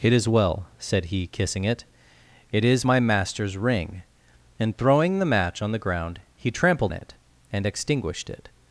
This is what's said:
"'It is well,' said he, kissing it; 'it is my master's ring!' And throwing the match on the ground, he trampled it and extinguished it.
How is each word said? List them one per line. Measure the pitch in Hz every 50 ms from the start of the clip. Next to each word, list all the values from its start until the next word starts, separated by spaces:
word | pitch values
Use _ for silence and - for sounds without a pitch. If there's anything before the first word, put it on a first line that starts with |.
"'It | - 120 120
is | 120 107
well,' | 113 113 113 101 87 80 98 92 - - _
said | - - 110 98 87
he, | 82 98 95 90
kissing | - - - 98 85 - 98 95
it; | 107 120 - - _ _ _ _ _ _ _ _ _ - - _ _
'it | - 107 107
is | 120 131 123 120
my | 127 127 127
master's | 120 113 107 101 95 - - - 107 98 92
ring!' | 95 107 123 123 98 80 - 95 92 - _ _ _ _ _ _ _ _ _ _ -
And | 113 110 107
throwing | - 120 131 139 147 160 180 190 196
the | 190
match | 160 123 101 90 87 - -
on | 104 104
the | 110 107
ground, | - 98 90 85 82 82 87 90 - _ _
he | _ - 123
trampled | - - - 180 175 139 120 90
it | 73 - - - - _ _ _ _ _ _ _
and | - 101 98
extinguished | 104 - - - - 147 135 - 80 76 - - -
it. | - - _ - _ _ _ _